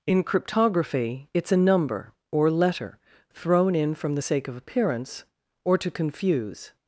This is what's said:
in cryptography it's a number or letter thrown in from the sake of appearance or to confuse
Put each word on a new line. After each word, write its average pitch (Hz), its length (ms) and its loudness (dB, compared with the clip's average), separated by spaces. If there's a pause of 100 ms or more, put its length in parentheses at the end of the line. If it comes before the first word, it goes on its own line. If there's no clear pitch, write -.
in 185 160 2
cryptography 160 1080 -2
it's 170 180 -2
a 185 60 4
number 180 560 2 (180)
or 151 180 2
letter 165 500 -2 (340)
thrown 175 420 2
in 151 200 0
from 147 200 -4
the 143 60 -2
sake 143 280 -2
of 123 100 -8
appearance 131 680 -4 (400)
or 180 120 4
to 180 140 -4
confuse 147 840 -4 (160)